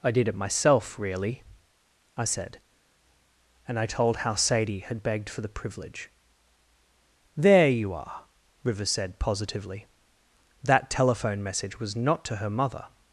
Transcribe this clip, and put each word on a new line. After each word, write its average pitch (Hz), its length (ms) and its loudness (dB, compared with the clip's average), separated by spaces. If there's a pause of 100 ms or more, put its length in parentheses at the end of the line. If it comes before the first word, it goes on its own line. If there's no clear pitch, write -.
"I 127 80 2
did 117 160 4
it 104 80 -2
myself, 107 600 2
really," 98 460 -4 (720)
I 120 80 -2
said; - 340 -6 (1080)
and 120 100 -4
I 113 80 0
told 117 320 2
how 113 180 -2
Sadie 107 440 0
had 107 240 -8
begged 107 260 -4
for - 120 -8
the 104 80 -8
privilege. - 600 -12 (1300)
"There 175 320 8
you 110 240 0
are!" - 320 -10 (380)
Rivers 104 280 -2
said, 95 300 -4
positively. 101 680 -4 (760)
"That 135 260 4
telephone 110 540 0
message 98 360 -8
was 104 160 -6
not 131 300 -2
to 113 120 -6
her 107 120 -4
mother!" 123 380 -4 (260)